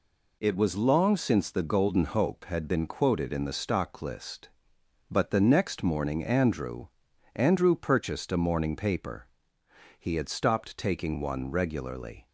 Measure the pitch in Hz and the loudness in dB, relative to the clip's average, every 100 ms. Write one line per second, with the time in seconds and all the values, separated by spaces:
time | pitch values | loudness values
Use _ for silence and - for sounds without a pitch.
0 | _ _ _ _ 107 95 104 92 120 151 | _ _ _ _ 0 2 0 2 4 4
1 | 190 202 - 107 - 98 78 101 101 95 | 4 0 2 2 2 -4 0 2 2 2
2 | 78 110 78 - - 85 76 82 82 - | 0 0 -2 -4 -6 -6 -2 -2 -2 0
3 | 139 90 65 69 71 67 - 107 87 - | 0 2 -2 -4 -4 -6 -4 -4 -4 -6
4 | 71 58 - - - _ _ _ _ _ | -10 -8 -14 -16 -20 _ _ _ _ _
5 | _ 95 - 101 104 151 196 - 92 76 | _ -2 2 4 6 6 2 -2 -2 0
6 | 73 78 - 127 127 82 64 58 62 _ | -2 -2 0 2 2 2 -6 -8 -14 _
7 | _ _ _ - 131 185 180 165 - 131 | _ _ _ 0 2 4 4 2 2 0
8 | - 76 - 90 85 82 78 76 104 87 | 0 -6 -4 -2 0 0 -2 -2 -2 -2
9 | - 55 - _ _ _ _ - - _ | -6 -12 -16 _ _ _ _ -20 -20 _
10 | - 82 73 - 127 113 - - 104 85 | -4 -4 -4 -2 0 0 -4 -6 -4 -2
11 | 80 76 71 65 65 82 90 76 64 64 | -4 -4 -4 -4 -4 -2 -2 -4 -8 -10
12 | 58 58 _ | -12 -14 _